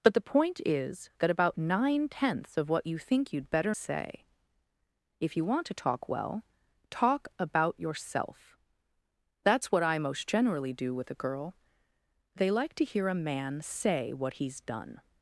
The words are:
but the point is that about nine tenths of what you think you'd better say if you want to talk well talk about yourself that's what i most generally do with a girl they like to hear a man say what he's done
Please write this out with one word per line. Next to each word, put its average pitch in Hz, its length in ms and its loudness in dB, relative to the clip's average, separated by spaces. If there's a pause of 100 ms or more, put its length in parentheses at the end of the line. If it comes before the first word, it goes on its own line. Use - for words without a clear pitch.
but 214 100 8
the 226 80 2
point 330 440 0
is 139 440 -2 (100)
that 165 100 2
about 175 280 2
nine 262 520 0
tenths - 480 -2
of 151 120 -2
what 165 180 0
you 165 100 -2
think 262 340 0
you'd 139 180 -6
better 190 260 2
say - 500 -6 (920)
if 160 160 -2
you 160 100 2
want 277 220 0
to - 60 -8
talk - 360 -2
well 123 340 -4 (460)
talk 262 380 2 (120)
about 165 400 2
yourself - 760 -6 (880)
that's 233 280 4
what 175 120 4
i 160 160 2
most 143 280 -4
generally 175 460 2
do 127 200 -2
with 127 160 -6
a 120 60 -6
girl 135 400 -6 (800)
they 190 160 2
like 240 240 0
to 320 100 2
hear 196 220 0
a 185 80 2
man 143 460 -2
say 139 520 -2
what 131 220 -4
he's 135 260 -6
done - 400 -10 (220)